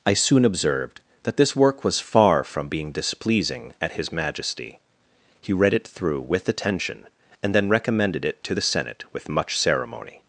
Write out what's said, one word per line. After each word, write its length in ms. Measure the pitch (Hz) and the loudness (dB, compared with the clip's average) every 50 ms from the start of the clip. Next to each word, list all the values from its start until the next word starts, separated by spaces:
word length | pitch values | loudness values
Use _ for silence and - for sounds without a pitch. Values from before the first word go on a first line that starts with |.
| _ | _
I 80 | 104 101 | 2 0
soon 320 | - - - 143 131 123 | 2 2 4 4 4 4
observed 540 | 113 92 85 - 78 69 67 64 60 _ - _ _ _ _ - | 4 2 0 -2 0 0 -2 -4 -8 _ -20 _ _ _ _ -8
that 140 | 117 - | -4 2
this 180 | - 143 135 - | 2 2 2 4
work 280 | 139 135 135 135 - - | 4 4 4 4 2 -2
was 160 | 101 - - | -2 -2 -2
far 440 | - - - 113 107 98 82 71 65 | -6 4 6 6 8 8 6 4 0
from 240 | - - 76 73 | -2 -6 -6 -6
being 240 | 71 76 78 76 76 | -4 -6 -6 -6 -4
displeasing 800 | 69 76 76 - - _ - 110 113 107 82 71 67 62 58 64 - _ | -6 -6 -6 -6 -8 _ -2 0 0 0 0 -2 -6 -8 -12 -18 -8 _
at 140 | - 80 - | -6 -6 -4
his 180 | - 78 - | -6 -8 -4
majesty. 680 | 82 82 78 76 71 - - - - - 62 57 - _ _ _ _ _ _ _ _ _ _ _ _ _ | -4 -4 -4 -4 -6 -6 -8 -8 -8 -8 -12 -14 -16 _ _ _ _ _ _ _ _ _ _ _ _ _
He 140 | - - 98 | -4 -4 2
read 200 | 90 98 101 110 | 2 4 4 2
it 140 | 113 - | 0 -2
through 340 | - - - 95 82 73 67 | -6 -10 -4 -2 -2 -2 -2
with 280 | 64 65 85 92 - - | -2 -2 -2 0 0 -2
attention, 580 | - - - 98 98 85 - - 57 53 - - _ _ _ _ - _ - | -4 -2 -2 -2 -2 -2 -4 -8 -10 -12 -18 -20 _ _ _ _ -14 _ -4
and 120 | 101 101 | 0 2
then 140 | 104 101 98 | 2 4 4
recommended 560 | 107 113 - - 113 107 104 98 85 73 71 | 2 2 2 0 0 2 0 0 0 -2 -2
it 180 | 78 - _ - | -4 -4 _ -6
to 120 | - 98 | -4 -4
the 80 | 101 | -2
senate 420 | - - - 90 65 58 55 _ - _ | -2 -2 -2 -2 -4 -4 -12 _ -18 _
with 160 | _ 69 - | _ -12 -8
much 300 | - 76 78 76 - - | -2 -2 -2 -2 -2 -4
ceremony. 600 | - - 90 76 65 62 57 58 57 104 - - - _ | -2 0 0 0 0 -2 -6 -10 -14 -14 -16 -18 -20 _